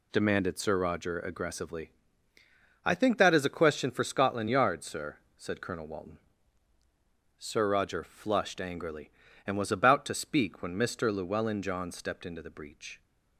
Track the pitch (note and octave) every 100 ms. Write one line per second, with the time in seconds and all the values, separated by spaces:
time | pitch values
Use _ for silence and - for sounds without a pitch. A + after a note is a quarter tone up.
0 | _ G#2+ G#2 G2+ F2+ D#2+ - F#2+ F2+ E2+
1 | F2+ E2+ F#2 E2 F2 - E2+ E2 D#2 _
2 | _ _ _ _ _ _ _ _ - F3
3 | C4 G#3 F#3 D#3+ C3+ - D#3 - C3+ -
4 | A#2 - C3 - A2 C3+ A2+ D#2+ - D#2+
5 | D2 - _ _ - F2+ - E2+ D2+ D#2
6 | D2+ D#2 _ _ _ _ _ _ _ _
7 | _ _ _ _ - A2+ G#2 G2+ F#2 F2+
8 | - - G#2+ G2+ E2+ - F#2 F2 E2+ D#2
9 | D2 _ - - - G2+ G2 G2+ B2 C#3
10 | - G#2+ - D#3 G2 - F2 F#2 A#2+ -
11 | A#2 G2+ F2 G#2+ A2+ G#2 F#2+ F2+ F2 -
12 | G2 F2 F2+ E2 D#2+ D#2 D2 D2 - -
13 | _ _ _